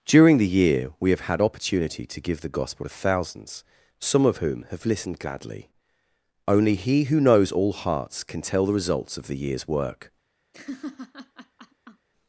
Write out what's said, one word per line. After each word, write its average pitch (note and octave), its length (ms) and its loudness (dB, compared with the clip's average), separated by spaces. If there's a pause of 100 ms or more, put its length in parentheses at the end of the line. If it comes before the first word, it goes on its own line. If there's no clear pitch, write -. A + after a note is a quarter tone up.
During D#3 320 8
the G#2 100 2
year D#2+ 520 2
we F#2 120 2
have F2+ 100 2
had F2 200 -2
opportunity F2+ 640 -2
to - 140 -14
give E2+ 200 -4
the D#2 80 -10
Gospel - 360 -6
to C#2+ 60 -10
thousands, G2 760 -6 (340)
some C3+ 280 2
of A#2 120 0
whom C2 320 -4
have - 160 -14
listened G2 340 -4
gladly. A1 520 -12 (760)
Only G#2 280 2
He C3 300 0
who D3 160 0
knows A2 300 6
all G2 220 0
hearts - 500 -6
can - 180 -10
tell F#2+ 240 0
the G2+ 80 0
results E2+ 440 -4
of C#2 100 -14
the C#2+ 100 -6
year's C2+ 300 -6
work. C#2 440 -6 (2250)